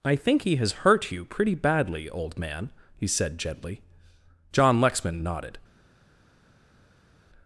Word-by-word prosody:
"I 140 +1 +3
think 255 - +2
he 180 -5 +1
has 110 -8 -1
hurt 195 - +5
you 90 -1 -8
pretty 205 - 0
badly, 145 - 0
old - - -9
man," - - -7 0.2
he - - -4
said 80 +2 -1
gently. 85 +4 -8 0.7
John 130 -3 +5
Lexman 85 -10 +1
nodded. 85 -1 -7
125 Hz, 130 wpm, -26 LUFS, -, 0.7 s, hurt